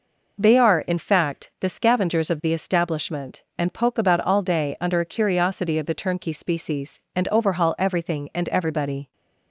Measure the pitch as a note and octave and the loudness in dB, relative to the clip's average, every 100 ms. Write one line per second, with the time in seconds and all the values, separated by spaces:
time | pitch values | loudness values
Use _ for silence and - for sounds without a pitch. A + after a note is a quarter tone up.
0 | _ _ _ - G#3 B3 A#3+ E3 - E3+ | _ _ _ 2 6 6 6 4 2 -2
1 | - F#3+ D3+ - - _ F#3 - A3+ A#3+ | 2 2 2 -4 -16 _ -4 0 2 2
2 | F3 E3 D#3+ D#3 D#3+ D#3+ - F3 F3 - | 2 0 0 0 0 -2 0 0 0 -2
3 | - D3+ C3+ - _ - F3 - A#3+ A#3 | -4 -6 -8 -14 _ -4 -4 0 -2 2
4 | F#3+ F3 - G3+ F#3 E3+ D3 - F3 F3 | 2 2 2 0 2 0 -2 -2 -2 0
5 | E3+ - G#3+ F3+ F3 - E3 D#3 D3+ D#3+ | -2 -2 0 2 0 -2 -2 -2 -2 -4
6 | F#3+ F3+ - D3+ - E3 - D3 C#3 - | -2 -4 -4 -6 -4 -4 -2 -4 -6 -12
7 | _ - F#3 A3+ G#3+ F3 E3 - F#3+ F3 | _ -4 0 0 0 0 -2 0 -2 -2
8 | E3+ D3+ C#3+ F3 F3 F3+ E3+ D3+ C#3+ C#3 | -4 -6 -4 -6 -2 -2 -2 -2 -4 -6
9 | C#3+ _ _ _ _ | -8 _ _ _ _